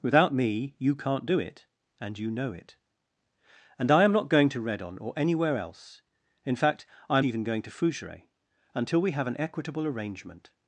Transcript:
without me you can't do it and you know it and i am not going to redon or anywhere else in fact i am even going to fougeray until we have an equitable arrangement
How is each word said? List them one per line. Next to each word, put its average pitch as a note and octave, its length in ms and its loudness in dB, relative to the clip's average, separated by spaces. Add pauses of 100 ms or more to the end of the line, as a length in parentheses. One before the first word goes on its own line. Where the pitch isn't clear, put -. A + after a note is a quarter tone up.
without D3 320 4
me B2+ 440 -2
you C#3 180 2
can't C#3 300 -4
do E3+ 140 0
it - 260 -8 (340)
and G#2 180 -8
you G#2+ 140 -4
know A#2+ 200 -4
it - 240 -16 (1000)
and B2+ 140 2
i D#3+ 120 8
am G#3 80 6
not G3+ 180 0
going C#3+ 200 6
to B2 120 -4
redon G2+ 380 -6
or A2+ 160 -8
anywhere D#3+ 420 0
else - 440 -10 (420)
in B2+ 120 -2
fact D3+ 300 0 (240)
i C3+ 100 4
am C3+ 60 2
even A#2 200 -2
going A2 200 -2
to A2 80 -14
fougeray F#2 540 -4 (500)
until C3+ 260 0
we F#3 120 0
have C3+ 140 -2
an B2 120 -6
equitable D#3 460 -6
arrangement G#2 680 -8 (160)